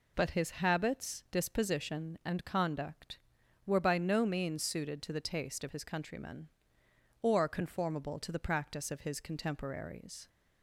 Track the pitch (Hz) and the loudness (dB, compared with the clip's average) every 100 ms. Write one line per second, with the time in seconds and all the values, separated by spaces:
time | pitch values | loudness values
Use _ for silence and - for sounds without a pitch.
0 | _ - 175 180 160 - 180 175 220 269 | _ 0 2 2 0 2 4 6 4 0
1 | - - _ 180 - - 202 147 - 156 | -4 -8 _ 0 0 0 2 2 0 -4
2 | 160 165 - 190 - 190 175 147 151 - | -4 -6 -2 -2 0 2 2 0 -4 -10
3 | - - _ _ _ _ - 190 180 175 | -16 -16 _ _ _ _ 2 4 6 4
4 | 180 208 226 185 175 156 - 165 147 147 | 6 4 4 2 0 0 -2 -2 -2 -4
5 | - 156 - 170 139 - 139 147 - 160 | -4 -4 -2 -4 -4 -6 -6 -8 -6 -6
6 | 151 - - 156 156 _ _ _ _ _ | -6 -10 -10 -10 -14 _ _ _ _ _
7 | _ _ 233 208 156 - 170 - 170 156 | _ _ 4 4 4 0 -2 0 0 -2
8 | 143 156 - 165 - 156 147 147 - 139 | -4 -6 -4 -4 0 0 -2 -8 -6 -4
9 | 156 143 - 156 160 143 139 - - - | -4 -6 -6 -4 -2 -4 -6 -6 -8 -10
10 | - - - _ _ _ | -12 -14 -16 _ _ _